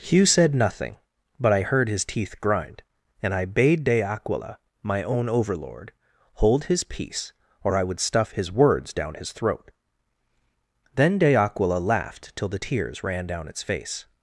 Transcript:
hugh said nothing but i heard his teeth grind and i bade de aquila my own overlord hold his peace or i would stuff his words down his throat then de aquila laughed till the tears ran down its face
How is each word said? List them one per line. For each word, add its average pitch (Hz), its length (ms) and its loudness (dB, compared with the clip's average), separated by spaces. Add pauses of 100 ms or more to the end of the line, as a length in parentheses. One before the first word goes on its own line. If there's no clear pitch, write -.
hugh 185 220 6
said 165 300 4
nothing 95 420 -2 (420)
but 113 140 4
i 98 80 4
heard 127 260 2
his 104 160 -2
teeth - 380 -6
grind 98 400 -2 (400)
and 95 140 -2
i 92 100 -2
bade 135 380 2
de 117 180 2
aquila 98 560 -6 (240)
my 101 220 -4
own 120 260 -2
overlord 92 640 -4 (420)
hold 120 320 4
his 180 180 0
peace - 500 -10 (300)
or 98 140 0
i 95 60 0
would 92 160 -4
stuff - 320 0
his 90 200 -6
words 104 420 2
down 78 200 -6
his - 180 -12
throat - 380 -4 (1300)
then 175 240 4
de 147 160 6
aquila 101 440 2
laughed 92 560 -4
till 101 140 -6
the 98 100 -6
tears 92 460 -6
ran 90 240 -4
down 82 220 -8
its - 120 -12
face - 440 -8 (180)